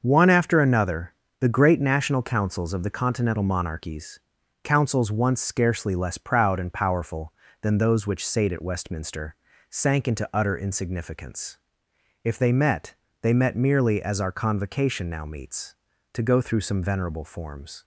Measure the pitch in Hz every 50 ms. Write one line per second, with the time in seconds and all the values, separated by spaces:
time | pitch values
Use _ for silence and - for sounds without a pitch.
0 | - 120 139 156 175 185 180 175 170 - 175 160 143 131 123 113 104 92 82 82
1 | 87 - _ _ _ _ _ _ 135 123 113 123 143 156 170 120 139 135 135 143
2 | 135 - 143 131 123 - 127 110 101 90 - 98 87 82 98 92 87 101 - -
3 | 123 123 120 - 120 117 110 107 101 95 95 90 87 82 78 80 - 85 78 76
4 | - - - - _ _ _ _ _ _ _ _ _ - 147 147 147 135 - 131
5 | 120 101 104 107 123 127 131 - - - - - 117 117 110 - - 107 92 90
6 | 90 87 - - _ - 131 120 110 98 95 90 90 87 - - 101 95 90 90
7 | 82 - 85 80 78 78 _ _ _ - _ _ - 107 107 101 110 113 117 110
8 | 101 104 95 - - - - 117 107 98 87 - 78 87 90 85 - - 87 78
9 | 76 - - 78 78 78 - _ _ _ _ _ _ _ - - - 139 139 143
10 | - 127 117 - 110 - - 104 104 101 95 - 95 98 92 - 98 87 92 85
11 | 82 - 76 - 78 62 57 - - - - _ _ _ _ _ _ _ _ _
12 | _ _ _ _ _ 117 113 - 131 120 123 131 147 147 104 - - - _ _
13 | _ _ _ _ - 113 117 123 127 123 - 104 127 139 143 139 127 117 107 104
14 | - 101 104 98 101 92 - - - 110 107 98 101 98 - 139 139 135 - -
15 | 92 85 82 78 76 76 78 71 65 - - - - - _ _ _ _ _ _
16 | _ _ - - 117 120 123 131 127 - 120 110 - - 107 95 87 101 98 95
17 | 92 85 78 80 78 - - 87 82 76 71 71 69 - - - _